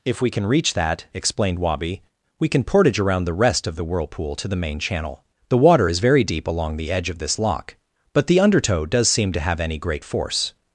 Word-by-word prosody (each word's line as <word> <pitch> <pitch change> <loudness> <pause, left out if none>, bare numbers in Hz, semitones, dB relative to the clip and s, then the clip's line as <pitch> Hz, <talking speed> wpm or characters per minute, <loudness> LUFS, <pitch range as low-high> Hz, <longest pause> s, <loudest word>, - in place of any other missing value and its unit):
"If 125 0 -3
we 120 -2 +1
can 100 -3 -3
reach 155 +7 +2
that," 80 -1 -2
explained 90 -3 -1
Wabi, 85 +2 -3 0.4
"we 160 - 0
can 145 -4 +1
portage 195 - +4
around 95 -3 0
the 85 - -3
rest - - +2
of - - -6
the 85 - -6
whirlpool 80 -3 -6
to - - -6
the 100 - -4
main 75 -4 -5
channel. - - -5 0.3
The 125 - +4
water 160 - +6
is 85 +1 0
very 125 +8 +5
deep 80 -7 -5
along 80 -1 -4
the 80 +2 -6
edge 90 -1 -2
of 90 -2 -7
this - - -2
lock, - - -3 0.4
but 145 - +2
the 180 +1 +5
undertow 175 - +3
does 115 +8 +2
seem 100 -5 +3
to - - -3
have 85 +2 -2
any 80 -2 -4
great - - -5
force. - - -2
90 Hz, 230 wpm, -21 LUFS, 80-125 Hz, 0.4 s, water